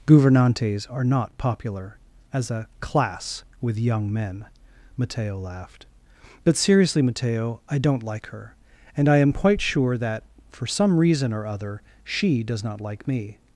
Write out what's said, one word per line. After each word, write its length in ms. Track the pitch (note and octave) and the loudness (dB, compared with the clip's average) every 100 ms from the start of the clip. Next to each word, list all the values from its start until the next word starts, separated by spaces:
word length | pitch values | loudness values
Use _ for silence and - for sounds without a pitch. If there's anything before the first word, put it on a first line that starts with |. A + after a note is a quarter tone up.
"Gouvernantes 800 | - D3+ C3+ C3 B2 A#2 A2 G2+ - | 8 8 8 6 4 2 -2 -4 -8
are 140 | C#3 | -4
not 340 | B2 C3+ G#2+ - | 0 0 -4 -4
popular, 600 | C3 G#2+ A#2 G2 F#2 - - - _ | -4 -4 -8 -8 -12 -18 -20 -20 _
as 160 | C3+ A#2+ | -6 -6
a 180 | A2+ A2 - | -8 -10 -16
class, 640 | - D#3 A2+ F2 - - - - | -4 -2 -2 -6 -12 -14 -16 -8
with 160 | B2 A2 | -6 -2
young 340 | A#2 A2 G#2 | 0 0 -2
men," 340 | A2 G#2 F#2+ G#2+ _ - - - - | -4 -6 -10 -16 _ -20 -20 -16 -6
Matteo 420 | A#2+ - G#2+ F#2+ | -6 -4 -6 -6
laughed. 460 | F#2 F2+ F2+ - - _ _ _ - - | -10 -12 -16 -20 -20 _ _ _ -20 -2
"But 140 | - D3+ | 0 0
seriously, 440 | - G3 F3+ D#3 | 4 4 4 2
Matteo, 600 | B2+ A2+ B2 A2+ A#2 A#2 - | 0 0 -4 -2 -4 -8 -6
I 80 | C#3+ | 0
don't 260 | D3 C3 | 0 0
like 240 | A2 G#2+ - | -4 -10 -12
her; 280 | G#2 G#2+ _ _ _ - - | -18 -18 _ _ _ -12 0
and 100 | C#3+ | 4
I 100 | D3 | 6
am 140 | C#3+ | 4
quite 300 | - G3 G3+ | 2 2 2
sure 360 | - D3 B2+ B2 | 0 0 0 -2
that, 260 | A#2 A2 - - _ | -4 -6 -12 -20 _
for 140 | - | -10
some 320 | A#2 - G3+ E3+ | -8 0 2 4
reason 340 | E3+ D3+ B2+ | 4 2 0
or 140 | A2 | -4
other, 360 | G#2+ G2+ G#2 G#2 - _ | -6 -8 -8 -12 -16 _
she 400 | - - G3+ B2+ | -10 -2 0 0
does 200 | A2 A2+ | -2 -6
not 180 | A2 G#2 | -6 -8
like 260 | G#2 G#2+ - | -10 -8 -6
me. 300 | C3 G#2 - _ | -6 -6 -16 _